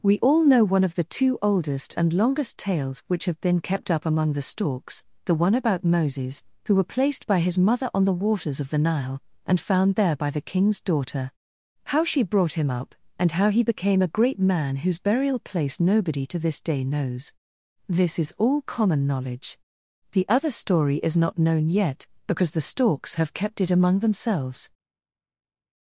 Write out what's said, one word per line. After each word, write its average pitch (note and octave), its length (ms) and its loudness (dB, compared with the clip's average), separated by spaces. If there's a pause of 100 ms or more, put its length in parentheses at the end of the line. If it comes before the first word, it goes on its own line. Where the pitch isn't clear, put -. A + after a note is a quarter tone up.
We G3+ 140 4
all D4+ 260 4
know C4 220 8
one F#3+ 180 4
of F3+ 120 0
the E3+ 80 0
two C4 400 0
oldest D#3+ 520 0
and E3 160 2
longest B3 460 0
tales C#3 480 -4
which F3 200 -2
have E3 140 -2
been F3 200 2
kept - 320 -4
up D#3+ 120 0
among D#3 300 0
the C#3+ 80 -2
storks; - 640 -4 (220)
the E3+ 100 2
one E3+ 180 2
about A3+ 300 0
Moses, C#3+ 600 0 (220)
who G#3+ 80 2
were F#3+ 220 0
placed C4+ 320 -2
by F#3+ 120 2
his F3 200 0
mother A3+ 340 2
on G3 120 2
the F#3 140 -2
waters F#3 400 -2
of C#3 120 -6
the D3+ 80 0
Nile, C#3+ 420 -2 (240)
and F#3 160 2
found F#3+ 320 2
there F#3 220 2
by C#3+ 160 -4
the D3 100 -4
king's G3+ 400 0
daughter. C#3 500 -2 (520)
How D#4 200 0
she D#4 200 0
brought F#3 300 0
him D3 180 -2
up, B2 240 -6 (240)
and E3+ 140 0
how G3 180 2
he G#3+ 100 2
became G3+ 400 0
a F3 140 -2
great A#3+ 240 0
man D#3+ 380 0
whose E3+ 200 -2
burial C4 400 0
place D3+ 420 -4
nobody E3+ 460 0
to F3 140 -8
this D#3+ 220 -2
day C#3 220 -2
knows. C3+ 520 -4 (520)
This F3 300 0
is D#3+ 220 -2
all C4+ 240 0
common E3 420 0
knowledge. C3 540 -4 (540)
The F#3 140 2
other C#4 220 2
story D3+ 540 0
is D#3+ 120 -2
not E3 220 0
known D#3+ 320 0
yet, E3+ 380 -2 (180)
because - 280 -2
the D#3 140 0
storks - 540 0
have D#3+ 140 -2
kept - 260 -4
it F3 80 0
among F3+ 300 4
themselves. G3 720 -2 (1120)